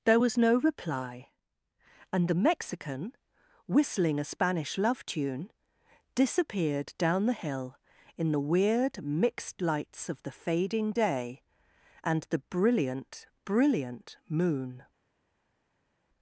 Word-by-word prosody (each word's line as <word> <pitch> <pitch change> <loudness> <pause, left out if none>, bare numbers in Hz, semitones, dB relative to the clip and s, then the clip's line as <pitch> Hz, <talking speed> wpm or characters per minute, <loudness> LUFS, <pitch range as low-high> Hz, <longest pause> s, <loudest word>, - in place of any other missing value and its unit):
There 225 +1 +7
was 240 0 +3
no 230 0 +6
reply, 145 - -2 0.8
and 180 -2 +1
the 175 0 +2
Mexican, 180 - -1 0.6
whistling 180 - +3
a 145 - -1
Spanish 180 0 0
love 230 +5 +1
tune, 140 - -4 0.6
disappeared 200 - +1
down 185 +4 +2
the 245 0 +2
hill 135 -6 -6 0.4
in 160 -2 0
the 145 - +2
weird 200 - +2
mixed 170 +14 -1
lights 160 -2 -2
of 160 -6 -7
the 140 - -9
fading 195 - -1
day 135 - -1 0.6
and 160 -2 0
the - - -1
brilliant 165 - -1 0.2
brilliant 205 - +1
moon. 140 -6 -2
175 Hz, 110 wpm, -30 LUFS, 145-225 Hz, 0.8 s, There